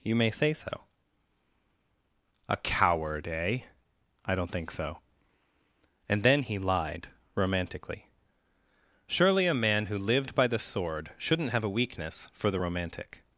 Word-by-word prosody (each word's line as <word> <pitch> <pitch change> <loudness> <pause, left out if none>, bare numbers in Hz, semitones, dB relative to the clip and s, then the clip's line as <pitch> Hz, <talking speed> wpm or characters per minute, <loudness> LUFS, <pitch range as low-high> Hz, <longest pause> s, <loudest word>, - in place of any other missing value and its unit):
"You 110 +2 0
may 115 -1 +4
say 150 +7 +2
so. 155 - -9 1.6
"A - - +1
coward, 80 -2 +2
eh?" 85 +9 -1 0.7
"I 95 - +1
don't 90 -2 -3
think 85 -3 -5
so." - - -6 1.1
And 105 0 +1
then 135 +3 +7
he 110 -5 -4
lied 95 -5 -2 0.3
romantically. 95 -2 -2 1.0
Surely 190 +1 +5
a 175 - +4
man 105 -4 +3
who 105 - -3
lived 120 +7 +1
by 130 -2 +6
the 115 -2 -1
sword 80 -6 -4
shouldn't 160 -6 0
have 120 -2 +1
a 110 - 0
weakness 105 -7 -3
for 105 - 0
the 95 -2 -1
romantic. 90 -1 -5
105 Hz, 140 wpm, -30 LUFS, 90-125 Hz, 1.6 s, then